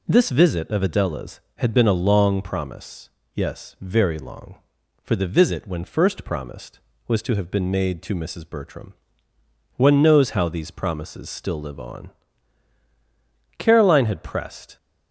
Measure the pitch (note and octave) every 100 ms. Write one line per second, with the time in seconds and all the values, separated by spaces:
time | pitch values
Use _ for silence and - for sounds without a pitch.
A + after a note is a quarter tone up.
0 | - A3 - B2 E3+ F2 D#2+ G#2 F#2 G2+
1 | F#2+ C#2+ G1+ - _ _ A#2+ A2+ A2+ F2+
2 | F#2 G#2 G2+ G2 - F2+ C#2 G1+ - -
3 | - _ _ - F2 - - _ F#2 G#2+
4 | F#2 D#2 C2 E2+ E2 - _ _ _ _
5 | _ G#2 F2+ B2 D#3+ E2+ - F2 E2+ -
6 | F#3+ - - D2+ B1 - - _ _ _
7 | - A2+ - G#2 F#2 G2+ F#2 F#2+ F#2+ E2+
8 | - F#2 D#2+ F2 D#2+ D2+ C#2 - - _
9 | _ _ _ _ _ _ _ - C3+ C#3+
10 | D#3 D3+ B2+ G2 F2 E2 D#2 - F#2 D#2
11 | D#2 - - - - D#2 D2 C#2 A#1 G1+
12 | F#2 _ _ _ _ _ _ _ _ _
13 | _ _ _ _ _ - - A#3 G3+ D3+
14 | A2+ E2+ - - - - - - _ _
15 | _